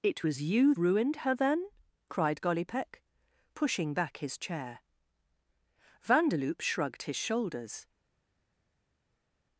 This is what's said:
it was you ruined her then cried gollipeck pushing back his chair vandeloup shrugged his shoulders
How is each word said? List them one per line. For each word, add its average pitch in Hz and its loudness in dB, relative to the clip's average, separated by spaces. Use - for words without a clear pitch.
it - 0
was 143 0
you 240 4
ruined 220 2
her 262 2
then 311 0
cried 151 0
gollipeck 175 -2
pushing 160 -2
back 160 -2
his 139 -8
chair 131 -8
vandeloup 196 2
shrugged - -4
his 143 -6
shoulders 180 -4